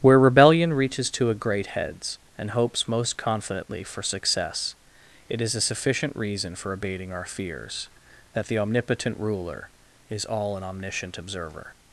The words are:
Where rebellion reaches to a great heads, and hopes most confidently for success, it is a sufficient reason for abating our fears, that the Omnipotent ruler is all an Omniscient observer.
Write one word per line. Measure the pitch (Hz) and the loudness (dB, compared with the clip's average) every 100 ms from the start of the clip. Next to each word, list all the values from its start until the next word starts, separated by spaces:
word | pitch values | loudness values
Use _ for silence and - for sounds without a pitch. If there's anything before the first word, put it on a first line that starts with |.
Where | 131 131 | 10 10
rebellion | 131 131 147 160 170 | 10 10 10 10 2
reaches | 143 135 - 123 | 2 0 -2 -4
to | - 120 | 0 0
a | |
great | 107 - 101 98 | 0 -2 -2 -2
heads, | - 76 85 - - - - | -4 -6 -8 -10 -12 -16 -10
and | 107 | -4
hopes | 113 120 - - | 0 0 0 -2
most | 117 117 - | -2 -2 -2
confidently | 117 110 - 95 - 95 | -2 -2 -2 -8 -6 -10
for | 98 - | -10 -8
success, | - 98 - - 82 - - - - - - - - | -6 -4 -2 -2 -2 -4 -8 -10 -20 -20 -20 -20 -8
it | 117 | -4
is | 113 | -2
a | 113 | -2
sufficient | - 117 139 131 - | -2 0 0 0 -2
reason | - 107 101 90 | -4 -6 -4 -6
for | 90 98 | -8 -8
abating | 95 98 92 92 | -6 -6 -6 -8
our | 90 90 | -10 -10
fears, | - 95 69 57 - - - - - - | -8 -8 -8 -10 -12 -12 -18 -20 -20 -8
that | 113 104 | -6 -2
the | 110 | -2
Omnipotent | 104 120 - 123 120 - | 2 0 0 -2 -2 -4
ruler | 107 101 87 62 - - - _ - | -4 -4 -6 -10 -14 -20 -20 _ -12
is | 107 | -10
all | - 110 104 | -6 -4 -4
an | 98 | -4
Omniscient | 92 95 95 - 92 90 | -8 -8 -8 -8 -8 -12
observer. | 90 98 82 76 - - _ | -10 -10 -10 -12 -18 -20 _